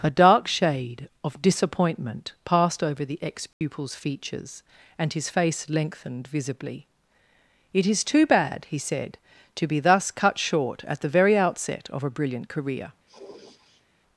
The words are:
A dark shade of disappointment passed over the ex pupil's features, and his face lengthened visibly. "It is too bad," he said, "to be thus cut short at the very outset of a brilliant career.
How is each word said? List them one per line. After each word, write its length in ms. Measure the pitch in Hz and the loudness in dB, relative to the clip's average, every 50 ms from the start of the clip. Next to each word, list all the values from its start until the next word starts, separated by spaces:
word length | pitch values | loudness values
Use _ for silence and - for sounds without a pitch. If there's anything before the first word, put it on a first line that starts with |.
| - | -2
A 60 | 156 | 0
dark 380 | 139 - 180 180 208 240 - | 6 8 8 8 8 6 4
shade 640 | - - - 196 160 143 131 127 117 120 120 139 - _ _ - | -4 -2 0 0 0 0 -4 -8 -10 -12 -14 -16 -20 _ _ -8
of 160 | 151 - 147 143 | -8 -8 2 2
disappointment 880 | 190 180 - 170 147 - - 180 165 165 - 139 117 110 - - - _ _ _ | 2 4 4 -2 -2 2 0 0 0 0 -4 -8 -8 -8 -10 -12 -16 _ _ _
passed 380 | - 180 175 170 170 - - | 2 4 4 4 2 0 -2
over 240 | 175 151 143 127 147 | -4 -4 -4 -4 -6
the 140 | 131 147 - | -8 -8 -8
ex 240 | - 151 _ - - | -8 -10 _ -12 -16
pupil's 480 | - _ _ 160 143 - - 143 127 - | -16 _ _ -6 -6 -6 -8 -10 -10 -10
features, 680 | - - 151 135 - - - - - - - - - _ _ _ - - _ _ | -8 -8 -8 -8 -6 -10 -10 -10 -10 -12 -14 -18 -20 _ _ _ -20 -20 _ _
and 160 | - 165 151 - | -4 -4 -4 -4
his 160 | 160 139 | -6 -8
face 400 | - - 190 175 165 156 - - | -2 0 0 0 0 -2 -4 -8
lengthened 580 | - 151 160 156 156 - - - 131 123 123 123 | -4 -2 -2 -2 -2 -6 -12 -12 -10 -10 -10 -10
visibly. 640 | 131 147 151 127 135 127 _ 143 135 120 143 143 _ _ _ _ _ _ _ _ _ _ _ _ _ _ _ _ _ - | -6 -6 -6 -6 -6 -8 _ -10 -12 -12 -14 -16 _ _ _ _ _ _ _ _ _ _ _ _ _ _ _ _ _ 0
"It 120 | 190 180 | 0 2
is 160 | 196 220 - | 2 0 0
too 240 | - - - 302 320 | 0 2 4 4 6
bad," 400 | 294 277 196 156 131 123 - - - | 6 6 4 4 0 -4 -10 -10 -8
he 80 | - | -8
said, 400 | 143 - - 156 135 123 - - _ _ _ _ - _ _ _ | -8 -6 -4 -6 -6 -6 -10 -14 _ _ _ _ -20 _ _ _
"to 120 | - 170 | -6 -2
be 120 | 147 156 147 | -2 -2 2
thus 300 | 135 175 185 196 - - | 6 6 6 6 4 -6
cut 280 | - - - 202 - | -4 2 2 2 2
short 480 | - - - - 156 135 117 - - - | 2 -4 0 0 0 0 -2 -6 -10 -8
at 160 | - 143 - | -8 -6 -4
the 80 | - 151 | -4 2
very 260 | 135 175 190 202 214 | 4 4 6 6 6
outset 540 | 208 190 170 - - - - - - - - | 4 4 2 0 -4 -8 -8 -8 -8 -10 -10
of 120 | - 139 | -8 -6
a 80 | 135 139 | -6 -6
brilliant 380 | 120 - 147 135 123 120 120 | -4 -4 -4 -4 -4 -6 -10
career. 460 | _ - 160 139 139 131 123 101 - _ _ _ _ - - - - - - - - - _ _ _ _ _ _ _ _ _ _ _ _ | _ -8 -6 -6 -4 -6 -6 -8 -12 _ _ _ _ -20 -20 -20 -20 -20 -20 -20 -20 -20 _ _ _ _ _ _ _ _ _ _ _ _